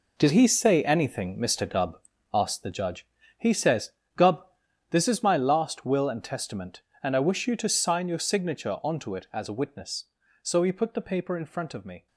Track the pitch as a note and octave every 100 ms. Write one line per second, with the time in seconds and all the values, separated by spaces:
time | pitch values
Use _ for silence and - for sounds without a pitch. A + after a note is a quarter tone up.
0 | _ _ D3+ F3 B3+ - A3+ E3 - D#3+
1 | C#3+ - F2+ G2+ A#2 - G2 F#2+ F2 -
2 | _ _ _ G#2 G2+ - G2+ - F#2 F2
3 | _ _ _ _ A#3 G#3+ D#3+ A2 - _
4 | _ - F3+ E3+ - _ _ _ _ E3+
5 | G#3 G#3 G#3 E3 C3 D#3 D#3+ - C3 C#3
6 | C#3 A#2 - C3 - G2+ F#2 - _ _
7 | C#3 C3 D3+ F#3+ - A#3 G#3+ - - E3+
8 | F3+ E3+ - G#3 F3+ C#3+ A2 F#2+ D3 D#3+
9 | - F#2 - A2 G#2 G#2+ C#3+ - F#2+ -
10 | - _ _ _ - F3 F#3 F3+ A3+ -
11 | - F#3 F3 F3 D#3 - E3 A2+ F#2 F2
12 | _